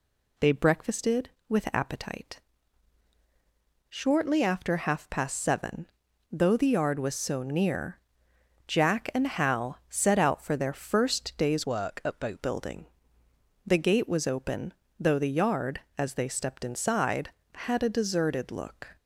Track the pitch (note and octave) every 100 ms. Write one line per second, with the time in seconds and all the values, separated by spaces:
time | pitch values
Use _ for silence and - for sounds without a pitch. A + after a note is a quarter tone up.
0 | _ _ _ _ D3 C#3+ D#3+ D#3+ - -
1 | A3+ A#3+ C4 _ _ G#3+ - - - -
2 | - - - - _ _ _ _ _ _
3 | _ _ _ _ _ _ _ _ _ -
4 | C4 D4 - D#4 G#3 F#3 - E3+ - D3+
5 | - - C3+ - - C3+ - - E3+ _
6 | _ _ _ D#3 F3 A#3 C#4 A3 D3+ C#3+
7 | C3+ - - C3+ C3 D3+ F#3+ A2+ D2+ -
8 | _ _ _ _ _ _ - E3 D#3 A3
9 | - B3+ C4+ - C#3+ A#2+ B2 - _ -
10 | G3+ G3+ D3+ - - D3 C#3 - - G#3
11 | B3+ - - - D3 D#3 C#3 A2+ G2 -
12 | D3 - B2 F#2 C3 - - A1+ - _
13 | _ _ _ _ _ _ - F3 F3+ G#3+
14 | - D#3+ D3+ C3 - G#2+ F3 _ _ _
15 | D#3+ C#3+ C#3+ C#3+ G#3+ E3 B2 C#3 _ -
16 | C3+ - C3 - C3+ - B2 B2 - A3+
17 | B2+ B2+ D3 _ _ - - A#3+ A#3+ A3+
18 | G3+ F3+ D#3+ C#3 - A2 B1 _ - -